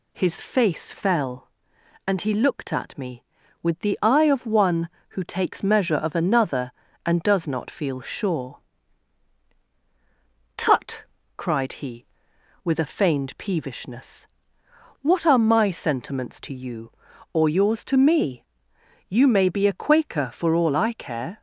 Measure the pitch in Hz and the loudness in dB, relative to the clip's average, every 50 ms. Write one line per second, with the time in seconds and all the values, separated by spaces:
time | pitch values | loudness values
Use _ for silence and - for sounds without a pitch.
0 | _ _ _ - 190 175 - - - - - 269 240 202 160 - - - - - | _ _ _ -2 -2 -2 -2 -4 -16 -4 0 2 2 2 0 -2 -10 -14 -16 -4
1 | - 196 180 156 139 131 127 131 _ _ _ _ _ _ _ _ _ _ _ - | -2 0 0 0 0 -4 -6 -10 _ _ _ _ _ _ _ _ _ _ _ -8
2 | _ - 190 185 - 214 202 208 233 - - - - - - - - - - - | _ -2 -2 -2 0 -2 0 2 2 0 0 -2 -8 -4 -4 -4 -4 -6 -10 -10
3 | 131 127 127 123 _ _ _ _ _ _ _ _ - 170 165 _ - 208 202 - | -10 -10 -10 -14 _ _ _ _ _ _ _ _ -2 -2 -2 _ -2 -2 -2 0
4 | - 220 254 302 311 302 285 254 - 226 214 214 202 180 170 165 165 - _ _ | 2 2 4 4 4 4 2 0 -2 0 2 2 4 4 2 0 -2 -4 _ _
5 | _ _ - 196 175 - - 185 190 - - - - 190 214 214 185 - 160 - | _ _ -6 -6 -6 -4 -2 -4 -4 -4 -4 -4 0 2 2 2 2 0 -2 0
6 | - 160 - 165 165 185 220 240 214 170 - 127 127 135 _ _ _ _ _ _ | 0 -2 -2 0 0 2 2 2 2 2 -2 -4 -4 -4 _ _ _ _ _ _
7 | _ 170 170 175 - 208 202 185 - 156 131 123 - - - - 151 139 131 127 | _ -2 0 0 2 2 0 0 0 -4 -6 -6 -6 -8 -10 -6 -6 -4 -4 -6
8 | 117 - - - - 196 170 139 123 127 - _ _ _ _ _ _ _ _ _ | -8 -10 -8 -4 -2 -2 -2 -2 -4 -8 -12 _ _ _ _ _ _ _ _ _
9 | _ _ _ _ _ _ _ _ _ _ _ _ _ _ _ _ _ _ _ _ | _ _ _ _ _ _ _ _ _ _ _ _ _ _ _ _ _ _ _ _
10 | _ _ _ _ _ _ _ _ _ _ _ - - - 427 - - - - - | _ _ _ _ _ _ _ _ _ _ _ -6 2 2 2 2 0 -10 -14 -14
11 | - _ _ _ _ _ _ - - 180 156 139 135 127 - - 147 127 117 117 | -14 _ _ _ _ _ _ -8 -4 -2 -2 -2 -2 -4 -6 -10 -10 -10 -10 -12
12 | _ _ _ _ _ _ _ _ _ _ _ _ _ 175 160 - 156 - - - | _ _ _ _ _ _ _ _ _ _ _ _ _ -2 0 0 -2 -4 0 0
13 | 208 180 151 139 139 131 - - - - 190 160 - 135 123 - - - 120 120 | 2 2 2 0 -2 -4 -8 -10 -6 -2 -2 -2 -4 -6 -10 -10 -12 -10 -12 -12
14 | - - - - - _ _ _ _ _ _ _ _ _ _ _ - - _ _ | -12 -16 -16 -18 -18 _ _ _ _ _ _ _ _ _ _ _ -20 -20 _ _
15 | - 285 359 349 - 339 269 240 220 220 226 226 214 202 175 - - 170 139 127 | 2 2 2 4 4 4 4 6 6 4 4 4 4 2 -2 -2 -2 -2 -2 -2
16 | - - 143 131 127 - - - - - 139 127 127 127 120 113 113 113 _ _ | -4 -4 -4 -4 -4 -6 -8 -14 -12 -12 -10 -8 -8 -8 -8 -10 -12 -14 _ _
17 | _ _ - - - _ _ 160 160 156 151 185 202 208 226 - - - 269 262 | _ _ -20 -20 -20 _ _ 2 2 2 2 2 2 2 0 -2 -2 0 4 4
18 | 269 294 339 320 196 135 127 - _ _ _ _ _ _ _ _ _ _ _ _ | 6 6 4 2 0 -2 -4 -10 _ _ _ _ _ _ _ _ _ _ _ _
19 | _ _ 180 226 277 269 220 196 190 185 - 202 196 202 190 - - - 294 320 | _ _ 2 4 4 6 6 4 4 2 2 2 0 0 0 -2 2 2 2 2
20 | 311 _ - 160 135 123 - - 170 165 160 170 170 156 139 156 190 233 226 - | 2 _ -4 -4 -4 -4 -4 -2 0 2 2 2 2 2 2 0 0 -2 -4 -8
21 | - - 123 117 120 156 214 _ | -10 -8 -6 -6 -6 -6 -8 _